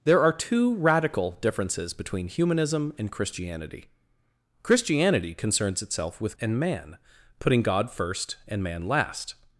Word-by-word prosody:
There 160 Hz, +3 st, +7 dB
are 160 Hz, 0 st, +6 dB
two 235 Hz, +8 st, +2 dB
radical 155 Hz, -, +2 dB
differences 95 Hz, -6 st, -2 dB
between 90 Hz, -1 st, -6 dB
Humanism 155 Hz, -, 0 dB
and 105 Hz, -2 st, -5 dB
Christianity. 90 Hz, -7 st, -7 dB, 0.8 s
Christianity 170 Hz, -, +3 dB
concerns 105 Hz, -2 st, +1 dB
itself -, -, -5 dB
with 110 Hz, -, -5 dB
And 115 Hz, 0 st, -1 dB
Man, 170 Hz, +4 st, -3 dB, 0.4 s
putting 120 Hz, -2 st, +4 dB
God 110 Hz, -, +1 dB
first -, -, -4 dB
and 105 Hz, -2 st, -4 dB
Man 85 Hz, 0 st, -6 dB
last. -, -, -1 dB
115 Hz, 130 wpm, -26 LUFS, -, 0.8 s, There